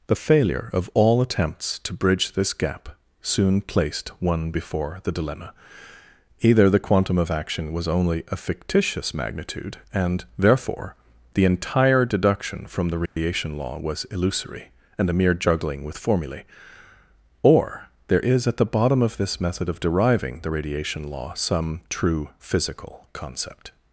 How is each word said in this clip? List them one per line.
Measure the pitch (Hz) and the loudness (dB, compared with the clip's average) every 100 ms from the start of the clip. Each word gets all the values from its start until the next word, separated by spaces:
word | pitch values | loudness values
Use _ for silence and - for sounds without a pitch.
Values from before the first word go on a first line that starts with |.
| - | 0
The | |
failure | 143 - 156 107 64 - | -2 4 4 4 -2 -2
of | 92 90 | -4 0
all | 113 107 120 | 4 4 4
attempts | 127 - 80 - - - | 2 0 -2 -2 -10 -8
to | - | -10
bridge | 90 95 92 - | 0 2 2 0
this | - 98 | -2 -2
gap | - 76 - - - _ _ | -2 -6 -6 -16 -20 _ _
soon | - - 95 98 | -4 2 2 2
placed | - 104 76 - - - | 0 -2 -2 -4 -12 -4
one | 87 85 80 | -2 -2 -2
before | 80 - 78 73 92 | -6 -6 -6 -6 -6
the | - | -6
dilemma: | 85 78 73 90 - - - - - - _ _ _ | -4 -6 -8 -14 -18 -20 -20 -20 -20 -20 _ _ _
either | 113 113 98 | 6 8 8
the | 98 | 6
quantum | - 95 95 90 | 4 2 4 0
of | 85 | 0
action | 80 - - 78 | -2 -4 -8 -4
was | 85 82 | -4 -2
only | 87 87 82 - | 0 0 -2 -4
a | |
fictitious | 95 - - - 202 - - - | -8 -6 -8 0 0 0 -4 -6
magnitude, | 76 55 80 - - - - - | -6 -6 -8 -10 -10 -10 -14 -6
and, | 101 90 90 - - | -2 0 -2 -6 2
therefore, | 98 127 - - - - _ _ _ | 4 4 0 -8 -10 -14 _ _ _
the | - | 2
entire | 95 90 - 131 131 131 | 4 2 0 2 4 4
deduction | 123 98 101 98 - - | 2 2 2 0 -6 -10
from | - - 87 | -8 -4 -2
the | 82 | -2
radiation | 85 80 82 - 76 73 | -4 -2 -2 -2 -6 -6
law | 65 76 | -8 -6
was | 78 76 | -6 -6
illusory | - 92 92 - - - - _ _ - | -8 -2 0 0 -6 -14 -16 _ _ -2
and | 92 | 0
a | 87 | 4
mere | 92 | 4
juggling | 87 90 82 78 69 | 4 2 0 -2 -6
with | 73 - | -8 -6
formulae, | - 98 69 67 - - - - - - _ _ _ _ | 0 0 -2 -10 -14 -20 -20 -20 -20 -20 _ _ _ _
or | 131 151 - - - _ - | 6 6 2 -10 -16 _ 0
there | 92 | 2
is | 117 127 120 | 4 2 2
at | - | 0
the | |
bottom | 110 110 120 135 | 0 2 2 4
of | 117 - | 2 0
this | 98 - | -4 -2
method | 87 - 87 | -4 -2 -6
of | 80 | -2
deriving | 87 87 120 117 65 76 | 0 2 4 2 -2 -6
the | 82 | -4
radiation | 78 76 73 73 76 73 | -4 -4 -4 -6 -8 -8
law | 71 64 | -8 -10
some | - - 87 80 80 _ | -6 -2 0 0 -6 _
true | - 87 80 73 _ | -2 0 0 -4 _
physical | - 90 - 67 - - _ | -4 -2 -2 -8 -16 -20 _
concept. | - 71 64 - - - _ _ | -14 -12 -10 -10 -12 -20 _ _